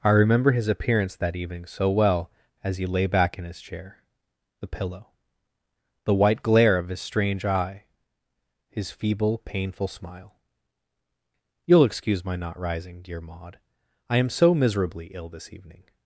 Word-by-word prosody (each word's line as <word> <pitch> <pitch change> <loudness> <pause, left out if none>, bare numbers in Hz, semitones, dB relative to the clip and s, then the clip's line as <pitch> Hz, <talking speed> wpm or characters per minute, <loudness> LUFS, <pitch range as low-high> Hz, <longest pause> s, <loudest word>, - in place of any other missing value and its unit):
I 105 - +4
remember 115 +6 +5
his 120 -4 -1
appearance 105 -3 0
that 85 -2 -4
evening 90 -1 -9
so 95 +2 -3
well, 95 -3 +2 0.3
as 95 -1 -4
he 95 - -4
lay 95 +1 0
back 90 -2 +1
in 90 - -10
his 85 -1 -13
chair; - - -14 0.6
the - - -10
pillow; 95 +2 -9 1.0
the 105 - +2
white 105 +2 +3
glare 110 -4 +5
of 90 0 -8
his 95 - -7
strange 100 -2 -2
eye; 95 +1 -2 0.8
his 100 -3 -7
feeble, 105 +1 -2
painful 95 -2 -6
smile. 95 -2 -16 1.3
'You'll 175 -3 +9
excuse 105 -6 -2
my 90 -1 -4
not 85 -1 -9
rising, 90 0 -8
dear 85 -2 -11
Maud, 85 +1 -17 0.5
I 120 - +2
am 125 0 +1
so 170 +5 +5
miserably 95 - -1
ill 85 -3 -11
this 80 -1 -16
evening.' - - -21
95 Hz, 155 wpm, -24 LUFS, 90-105 Hz, 1.3 s, You'll